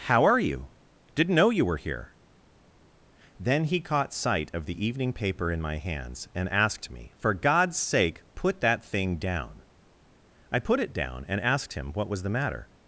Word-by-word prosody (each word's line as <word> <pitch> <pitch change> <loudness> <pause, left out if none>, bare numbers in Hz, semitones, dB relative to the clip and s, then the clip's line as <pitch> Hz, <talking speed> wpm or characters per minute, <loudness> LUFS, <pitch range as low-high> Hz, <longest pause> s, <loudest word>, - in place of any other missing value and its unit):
How - - +6
are - - +7
you! 70 0 -2 0.4
Didn't 170 +5 +3
know 210 +8 +8
you 215 - +3
were 85 -3 0
here." - - -8 1.2
Then 145 +6 +2
he 175 +3 +1
caught 145 -3 -1
sight 100 -11 0
of 85 -2 -6
the 85 +5 -6
evening 125 +3 -1
paper 95 -6 -2
in 85 -1 -3
my 75 -1 -4
hands 75 -7 -7
and 90 +1 -3
asked 105 +2 +2
me - - -17
for 110 -2 +1
God's 170 - +4
sake 85 - +2
put 190 -5 -2
that 115 -1 +3
thing 95 -4 -1
down. 90 +1 -5 0.9
I - - +2
put - - +2
it - - -2
down 65 +2 -5
and - - -1
asked - - +1
him 70 - -8
what 105 +6 -3
was 100 -3 -4
the 100 - -4
matter. 120 - -3
100 Hz, 185 wpm, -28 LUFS, 80-135 Hz, 1.2 s, know